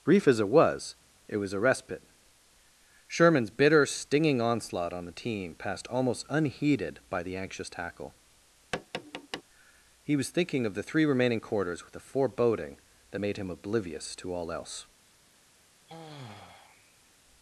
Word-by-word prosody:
Brief 195 +1 +6
as 120 - +7
it 105 -3 +1
was, - - +5 0.3
it 110 - -4
was 100 -1 -4
a 100 - -3
respite. - - +1 1.0
Sherman's 160 - +5
bitter, 150 +1 +7
stinging 140 -2 +2
onslaught 105 -7 -2
on 90 -1 -8
the 90 - -13
team 95 -4 -7
passed - - -7
almost 125 -2 -1
unheeded 145 -1 0
by - - -3
the 95 +1 -8
anxious 95 -1 -8
tackle. - - -10 1.9
He 150 - +1
was 135 -3 -1
thinking 160 -8 0
of 100 -4 -4
the 100 - -4
three 160 0 +2
remaining 125 -6 +3
quarters 90 -4 -3
with - - -23
a - - -15
foreboding 120 - 0 0.3
that 100 - -6
made 100 0 -3
him 100 -3 -7
oblivious 100 0 -5
to 90 - -9
all 85 -1 -6
else. - - -9
115 Hz, 140 wpm, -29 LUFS, 95-140 Hz, 1.9 s, as